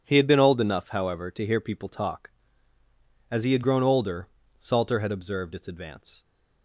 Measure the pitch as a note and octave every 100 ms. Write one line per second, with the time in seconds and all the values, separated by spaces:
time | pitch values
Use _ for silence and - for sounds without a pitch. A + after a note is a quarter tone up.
0 | _ C#3+ C#3 C#3+ C#3 B2 G#2+ F#2 - G2+
1 | F#2 F2 F2+ - G#2 A2+ A2 G#2 F#2+ -
2 | G2 D#2 - _ _ _ _ _ _ _
3 | _ _ _ A#2 A#2+ C3 B2 C3 C3 C3
4 | G2 F2 F2+ _ _ _ - A#2+ A#2 A#2
5 | G#2 G2+ F2 G2 F2 F2 - E2+ E2 C#2+
6 | - - _ _ _ _